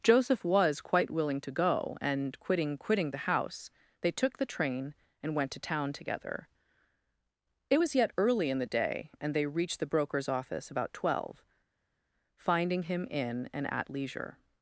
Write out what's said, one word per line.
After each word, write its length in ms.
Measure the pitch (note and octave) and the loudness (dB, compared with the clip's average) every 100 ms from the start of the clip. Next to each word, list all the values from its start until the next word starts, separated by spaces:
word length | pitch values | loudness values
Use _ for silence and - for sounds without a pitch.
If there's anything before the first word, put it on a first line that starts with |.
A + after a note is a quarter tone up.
Joseph 400 | - A#3+ B3 C4 | 8 6 6 2
was 380 | F3 G3 F3 D3 | 4 4 4 0
quite 300 | - F3+ - | 0 0 2
willing 280 | D#3+ D3+ C#3 | 0 0 -2
to 100 | C#3 | -4
go, 440 | C3+ F3 C3+ - - | 0 2 2 -2 -4
and 380 | C#3+ C#3 C#3 - | -2 -2 -2 -6
quitting 360 | - F3+ D3+ C#3+ | -2 0 0 -4
quitting 340 | - G#3+ D#3 | 0 0 0
the 180 | C#3 - | -4 0
house, 400 | D#3 - - - _ _ _ | 0 0 -8 -16 _ _ _
they 100 | F3 | -2
took 280 | - C4 - | 2 -2 0
the 80 | C#4 | -4
train 480 | - D3 B2+ C#3 - _ _ | 0 0 0 -6 -10 _ _
and 140 | D#3 | -2
went 160 | D3+ C3+ | 0 -2
to 80 | - | -4
town 340 | - D#3 C#3+ | -4 -2 -2
together. 560 | C#3+ - - - - - _ _ _ _ _ _ _ _ _ _ _ _ | -4 -6 -6 -4 -8 -10 _ _ _ _ _ _ _ _ _ _ _ _
It 100 | D4 | 2
was 180 | E4+ | 4
yet 160 | C4+ A3+ - | 2 2 2
early 320 | G#3+ A#3+ D3+ | 2 2 2
in 100 | C3 | 0
the 140 | B2+ | 0
day, 380 | A#2 F2+ - - - | 0 0 -2 -8 -6
and 160 | D3+ | -2
they 100 | D3+ | 0
reached 360 | D3 D#3 F3 - | 0 -2 -2 -4
the 100 | D3+ | 0
broker's 380 | D#3+ D3 C#3 C3+ | 0 0 -2 -2
office 420 | C3 C3 - - | -4 -2 -8 -4
about 220 | - A#2 | -4 -4
twelve, 500 | - F3 - - - _ _ _ _ _ _ _ _ _ | -2 -2 -2 -4 -12 _ _ _ _ _ _ _ _ _
finding 500 | _ - E3+ F3 F3+ | _ 0 2 2 0
him 220 | E3 F3+ - | -2 -4 -2
in 400 | C#3+ A#2+ A#2+ B2+ | -2 -2 -4 -6
and 200 | - C#3 | -4 -2
at 200 | B2 - | -4 -4
leisure. 480 | C#3 C3+ C3 - - _ _ | -4 -6 -6 -8 -12 _ _